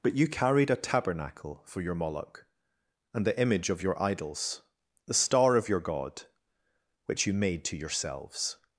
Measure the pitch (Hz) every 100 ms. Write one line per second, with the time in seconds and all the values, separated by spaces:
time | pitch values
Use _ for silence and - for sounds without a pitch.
0 | - 135 151 - 131 135 139 127 - 131
1 | 95 82 71 - 73 73 - 95 87 85
2 | 80 76 - - _ _ _ _ _ _
3 | _ 117 101 - 123 98 87 87 92 90
4 | 98 92 78 76 - - _ _ _ _
5 | - 110 - 131 127 120 104 95 85 73
6 | 67 - - _ _ _ _ _ _ _
7 | - - 104 101 101 85 - 78 78 -
8 | 80 69 - - - - _